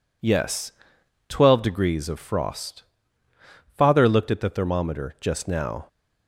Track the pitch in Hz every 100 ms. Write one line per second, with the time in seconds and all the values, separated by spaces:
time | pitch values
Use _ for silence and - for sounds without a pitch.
0 | _ _ 113 95 - - - _ _ _
1 | _ _ _ - 139 127 110 92 92 80
2 | 78 76 - 98 52 - - - _ _
3 | _ _ _ _ - - _ - 143 147
4 | 120 110 - 107 98 - 90 90 85 73
5 | 67 - - 80 - 85 65 55 - _
6 | _ _